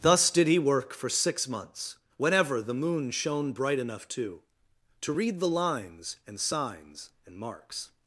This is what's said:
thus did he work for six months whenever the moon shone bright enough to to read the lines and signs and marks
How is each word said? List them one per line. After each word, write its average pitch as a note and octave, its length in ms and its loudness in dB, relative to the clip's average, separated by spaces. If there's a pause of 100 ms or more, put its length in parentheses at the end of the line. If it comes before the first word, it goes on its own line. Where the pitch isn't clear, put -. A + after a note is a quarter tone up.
thus F3 300 6
did E3+ 160 4
he E3+ 100 6
work C#3 380 2
for B2 140 -6
six - 380 0
months G#2 500 -8 (200)
whenever D3+ 440 2
the A#2+ 180 -4
moon D3+ 320 -2
shone D3 400 -2
bright C3+ 300 0
enough A2+ 280 -8
to G2+ 320 -6 (600)
to D3+ 120 -4
read F#3+ 280 0
the F3+ 100 2
lines A#2+ 680 -2 (100)
and G#2 120 -12
signs F2 680 -6 (160)
and F2+ 100 -18
marks G2+ 540 -12 (160)